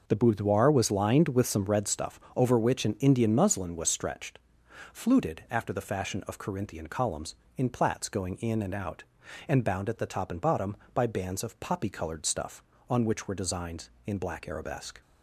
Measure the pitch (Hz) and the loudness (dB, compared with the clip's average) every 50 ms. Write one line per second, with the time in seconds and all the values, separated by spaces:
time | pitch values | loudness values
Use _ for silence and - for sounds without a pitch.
0 | _ _ 113 104 123 117 107 98 104 101 101 104 117 147 156 127 107 - 107 98 | _ _ 2 6 6 4 6 4 2 4 6 6 6 6 6 6 4 4 2 2
1 | 101 104 120 147 170 160 123 127 120 - - 110 98 101 104 107 101 - - - | 4 4 6 6 4 6 4 2 2 2 0 -2 2 2 0 0 0 -2 -4 -4
2 | - - - - - - - - 127 120 127 117 110 120 131 - - 107 104 - | -6 -8 -8 -16 -20 -8 0 0 4 4 4 4 4 2 0 2 0 -2 -2 2
3 | - 139 139 123 117 107 107 131 190 208 - - 90 87 85 80 80 - - - | 4 4 6 6 6 4 6 4 4 4 2 0 -2 -6 -6 -4 -2 -2 -2 -2
4 | - 80 67 - - - _ - _ _ _ _ _ _ - - - - _ - | -4 -6 -6 -8 -12 -16 _ -20 _ _ _ _ _ _ -20 -20 -20 -18 _ -4
5 | - 226 262 254 - 82 80 - - _ 123 113 - - 98 98 - - 107 95 | 2 4 4 4 4 0 -8 -10 -10 _ -4 -4 -2 -2 -6 -6 -4 -4 -4 -4
6 | 95 - - 98 - - - - - 113 98 95 101 - - 80 80 78 - - | -4 -4 -6 -6 -8 -8 -12 -8 -8 -6 -6 -6 -6 -8 -8 -14 -12 -10 -4 -2
7 | 127 113 80 73 78 - - _ _ _ _ - 131 117 - - 170 120 - - | -2 -2 -2 -6 -10 -12 -14 _ _ _ _ -2 -2 -2 0 0 0 0 0 -2
8 | - - - 104 92 90 95 - - 113 113 113 101 92 95 101 92 90 - - | -8 -6 -4 -4 -4 -4 -6 -4 -4 -2 -2 -2 -2 -4 -4 -6 -6 -8 -10 -12
9 | - _ _ _ _ - - - - - 147 131 110 107 92 92 98 113 110 - | -20 _ _ _ _ -18 -18 -16 -2 0 2 2 2 2 0 0 -2 -4 -4 -4
10 | 113 - - 101 92 - 92 85 - 156 160 110 95 101 104 - - - _ 135 | -6 -4 -4 -6 -4 -4 -6 -2 0 0 0 0 -2 -4 -6 -10 -16 -4 _ 0
11 | 123 120 104 104 90 92 92 - - - - _ - - 180 - - 101 - - | 0 0 -2 -4 -4 -4 -6 -6 -6 -8 -10 _ -6 -6 -4 -2 -2 -6 -4 -4
12 | 87 80 82 78 - - - - - - - - _ _ _ _ _ _ 127 123 | -6 -4 -6 -4 -4 -4 -4 -4 -6 -8 -10 -18 _ _ _ _ _ _ 0 0
13 | 117 110 107 - - - 98 90 95 90 95 90 87 85 85 82 - - _ _ | 0 0 -2 -4 -4 -8 -6 -6 -4 -4 -4 -6 -6 -8 -10 -12 -14 -16 _ _
14 | _ - 101 98 92 90 82 - - - 80 80 76 73 73 - - - - - | _ -6 -6 -4 -4 -6 -8 -8 -10 -10 -10 -8 -8 -8 -10 -10 -12 -14 -16 -16
15 | _ _ _ _ | _ _ _ _